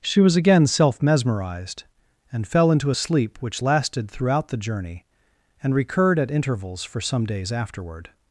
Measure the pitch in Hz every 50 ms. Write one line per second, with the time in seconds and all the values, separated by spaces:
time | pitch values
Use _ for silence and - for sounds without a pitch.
0 | - - - 202 196 190 165 180 165 190 190 175 151 127 - - 160 143 120 -
1 | 143 147 156 143 113 123 110 101 95 90 87 87 92 92 - - - _ _ _
2 | _ _ _ _ _ _ - 117 107 - - 170 170 165 160 147 139 139 127 -
3 | - - 165 147 117 107 _ - 131 113 - - 123 131 147 151 135 - - 135
4 | 110 104 - - 131 123 135 151 156 _ - 113 104 113 110 101 92 85 85 87
5 | _ _ _ _ _ _ _ _ _ _ _ _ - 135 131 139 131 - - 190
6 | 185 185 180 160 135 120 147 151 143 135 123 101 98 92 92 87 - - - 117
7 | - - 135 123 113 107 107 98 92 92 120 117 117 - - 104 90 85 80 80
8 | 82 - _ _ _ _